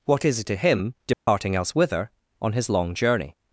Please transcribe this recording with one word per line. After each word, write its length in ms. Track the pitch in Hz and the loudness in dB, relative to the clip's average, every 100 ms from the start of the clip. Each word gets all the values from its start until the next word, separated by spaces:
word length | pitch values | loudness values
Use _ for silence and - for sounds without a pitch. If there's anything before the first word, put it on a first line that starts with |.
What 200 | - 143 | 2 2
is 140 | 156 113 | 2 -2
it 60 | 107 | -4
to 80 | |
him, 400 | 98 175 110 101 - - | 0 2 2 -2 -8 -4
departing 460 | 123 - 104 98 | -2 2 0 0
elsewhither, 560 | 95 90 151 170 85 104 _ _ _ | -2 0 0 0 0 -6 _ _ _
on 120 | 110 | -2
his 160 | 113 113 | -2 0
long 260 | 95 87 | 0 0
journey? 400 | 87 120 120 69 _ _ | 0 0 0 -4 _ _